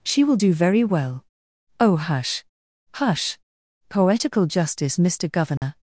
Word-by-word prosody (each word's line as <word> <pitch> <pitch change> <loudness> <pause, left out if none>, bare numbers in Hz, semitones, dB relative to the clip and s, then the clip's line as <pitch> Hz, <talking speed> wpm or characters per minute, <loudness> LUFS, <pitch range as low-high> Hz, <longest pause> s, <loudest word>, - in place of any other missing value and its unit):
She 280 - +3
will 285 -3 +3
do 200 -4 +3
very 180 +8 +3
well." 135 - -3 0.5
"Oh, 215 -7 +5
hush! 150 -5 -3 0.5
hush! - - -1 0.5
Poetical 205 - +2
justice, 150 -4 -2
Mister 175 0 +1
Governor!" 145 -3 -3
175 Hz, 120 wpm, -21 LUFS, 150-205 Hz, 0.5 s, Oh